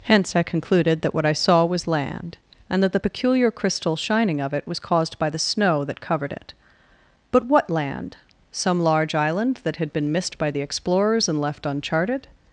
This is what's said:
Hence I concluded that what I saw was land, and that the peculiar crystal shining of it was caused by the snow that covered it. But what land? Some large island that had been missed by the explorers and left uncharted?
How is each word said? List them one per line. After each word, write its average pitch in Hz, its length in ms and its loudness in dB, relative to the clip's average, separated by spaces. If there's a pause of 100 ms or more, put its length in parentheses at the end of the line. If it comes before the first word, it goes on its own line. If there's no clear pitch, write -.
Hence 208 320 2
I 170 80 4
concluded 165 580 2
that - 120 -2
what 156 120 0
I 151 80 2
saw 165 320 4
was 175 220 -2
land, 165 500 -4 (320)
and 185 120 2
that 190 120 2
the 196 60 2
peculiar 247 540 2
crystal 175 460 -2
shining 208 440 0
of 139 120 -4
it 147 140 -4
was 170 120 -6
caused 165 400 0
by 160 120 0
the 160 80 -6
snow 165 460 0
that 139 160 -6
covered 143 320 -4
it. - 200 -14 (760)
But 247 160 2
what 285 220 4
land? 151 480 -4 (340)
Some 180 320 0
large 156 320 2
island 175 500 0
that 156 120 -2
had 156 160 -4
been 147 200 -2
missed - 260 -4
by 151 120 0
the 139 100 -4
explorers 202 680 0
and 151 120 0
left 147 260 -4
uncharted? 165 600 -2 (260)